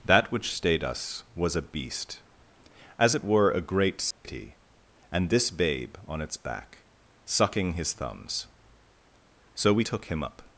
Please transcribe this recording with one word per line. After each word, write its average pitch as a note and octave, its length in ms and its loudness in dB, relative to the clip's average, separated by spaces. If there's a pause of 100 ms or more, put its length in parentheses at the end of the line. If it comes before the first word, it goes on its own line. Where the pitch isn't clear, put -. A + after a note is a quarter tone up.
that G2 280 4
which A2+ 220 -4
stayed E2 300 2
us - 400 -8 (120)
was E2+ 200 0
a E2 60 0
beast, - 600 -10 (760)
as A#2 180 6
it - 100 -2
were G#2 280 6
a F2+ 100 0
great F#2+ 380 0
city, - 560 -10 (560)
and F2 180 0
this A#2+ 200 4
babe D2+ 460 -2 (120)
on D#2 140 -6
its - 160 -8
back, - 460 -12 (420)
sucking F#2+ 480 2
his D#2+ 180 -4
thumbs. G1+ 560 -8 (1040)
So G#2 200 4
we A2+ 100 4
took A2 240 -4
him D#2 180 -4
up.' - 240 -10 (140)